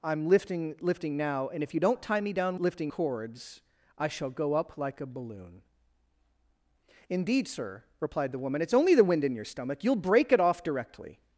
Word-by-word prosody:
I'm 155 -1 -2
lifting 180 -5 +2
lifting 175 -4 -2
now; 145 -2 -2
and 165 - -7
if 150 - -8
you 160 - 0
don't 230 +9 +2
tie 210 -2 -1
me 205 0 -4
down 185 -1 -1
lifting 175 -4 -2
cords, 120 -7 -6 0.4
I 150 +1 -1
shall 150 -3 -6
go 145 +2 -2
up 160 0 -2
like 140 0 -6
a 145 - -7
balloon." 110 -9 -14 1.5
"Indeed, 215 +9 0
sir," 95 +3 -9 0.2
replied 145 -3 -3
the 135 - -6
woman, 135 +4 -3
"it's 165 - -3
only 335 +8 +7
the - - +9
wind 170 -6 +2
in 135 -3 0
your 105 - -9
stomach. 140 - -8
You'll 265 +3 +3
break 205 +9 +4
it 250 - +8
off 175 0 +3
directly." 140 - -7
155 Hz, 195 wpm, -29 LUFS, 135-185 Hz, 1.5 s, the